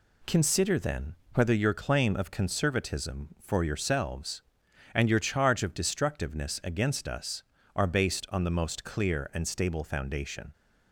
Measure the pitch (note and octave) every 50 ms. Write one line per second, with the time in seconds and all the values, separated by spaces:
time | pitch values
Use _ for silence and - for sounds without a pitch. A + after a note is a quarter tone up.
0 | _ _ _ _ - - - E3+ D3+ - - F#3 F#3+ G#3 F#3 D3 - - C#2 B1+
1 | C#2 D2+ D#2+ _ _ - - - A#2+ A2 A#2 G#2 G#2 G#2+ G2+ - - - C#3 C#3+
2 | C3 G#2+ F#2 F#2 F#2+ - - - G2 F2+ - - - D3+ C3 A2+ - - - C#2+
3 | - D2+ C2+ C#2 D2 D2 - - - - G#2 F#2 E2+ D2+ D2+ - - - C3+ C#3
4 | G2 C2+ B1+ C2+ - - - - _ _ _ _ _ _ _ - - - - A#2
5 | A#2 A2 A2 A2 - - - C#3 C3+ C3+ A#2+ - A2 F2+ - - F#2+ - - -
6 | C#3+ D3 D3 - E2+ D2 D2+ D#2 D2 - - - - F#2 E2+ F2 A#2 C#3+ C3+ -
7 | - D2 A#1+ A#1+ - - - - _ _ _ _ _ _ _ - G2+ F2+ E2 G2
8 | F#2+ F#2+ - - - - - F#2+ F2 E2+ E2+ F2 E2 E2 - - _ - - A2+
9 | G#2 F#2 E2 C#2+ C2+ - - E2+ D#2+ - - - - F2+ E2 D#2+ D2+ - - C#2+
10 | C2+ C#2 D2 C#2+ C#2 - - - - D2 - _ _ _ _ _ _ _